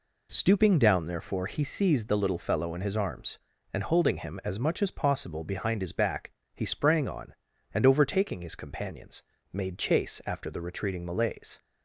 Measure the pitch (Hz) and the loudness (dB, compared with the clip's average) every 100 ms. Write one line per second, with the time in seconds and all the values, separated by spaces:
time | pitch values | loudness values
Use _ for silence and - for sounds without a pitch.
0 | _ _ _ - - 202 214 170 110 92 | _ _ _ 0 2 6 6 6 6 4
1 | 80 85 - 92 92 - 143 - 196 135 | 0 -4 -2 -4 -2 -2 -4 0 2 2
2 | 107 107 98 87 - 82 85 85 98 107 | 2 2 2 0 0 0 0 -2 -2 0
3 | 95 62 - - _ _ _ 101 92 170 | -2 -4 -10 -12 _ _ _ -6 2 4
4 | 156 90 82 90 98 101 139 - 202 - | 4 0 -6 -6 -4 -2 -2 -2 -4 0
5 | 139 135 90 78 78 95 113 113 90 - | 0 0 -4 -6 -4 -4 -2 -2 -4 0
6 | 104 73 - _ _ - 107 - 147 160 | -2 -2 -10 _ _ -6 -6 0 2 2
7 | 120 58 55 - _ _ _ 104 120 135 | -2 -6 -12 -18 _ _ _ 4 6 6
8 | 139 185 202 92 85 - 73 73 101 76 | 4 2 0 -4 -8 -8 -10 -6 -8 -8
9 | 50 - _ _ _ 98 95 87 - 156 | -14 -16 _ _ _ -4 -4 -4 2 2
10 | - - - 90 85 85 85 - 101 92 | 2 -6 -6 -6 -6 -6 -6 -4 -4 -2
11 | 87 92 117 - - - _ _ | -2 0 0 -2 -10 -12 _ _